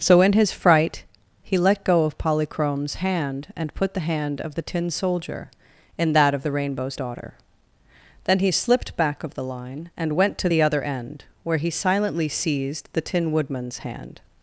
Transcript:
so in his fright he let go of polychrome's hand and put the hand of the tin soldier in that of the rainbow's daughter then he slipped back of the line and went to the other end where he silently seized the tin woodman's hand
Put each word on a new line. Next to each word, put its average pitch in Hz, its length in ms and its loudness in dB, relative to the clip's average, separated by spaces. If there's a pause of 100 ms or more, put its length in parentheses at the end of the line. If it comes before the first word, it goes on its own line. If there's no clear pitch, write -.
so 180 200 8
in 196 120 6
his 208 180 4
fright 160 520 2 (400)
he 185 160 0
let 190 240 2
go 170 220 4
of 151 120 -4
polychrome's 151 800 -2
hand 151 600 -2
and 160 200 -6
put 196 180 -2
the 190 60 -4
hand 151 420 -2
of 151 140 -8
the 160 80 -4
tin 175 260 -4
soldier - 640 -4 (440)
in 165 180 0
that 147 200 6
of 139 120 -6
the 147 100 -2
rainbow's 139 440 -4
daughter - 380 -8 (920)
then 185 140 2
he 190 100 2
slipped - 480 0
back 151 260 -2
of 147 100 -8
the 135 80 -6
line 131 540 -8
and 160 160 -2
went 190 240 2
to 175 140 0
the 165 120 4
other 151 220 2
end 127 440 -6 (180)
where 165 140 0
he 160 120 -2
silently 185 580 0
seized 143 680 -4
the 156 80 0
tin 170 280 -2
woodman's 135 480 -2
hand 120 420 -10 (240)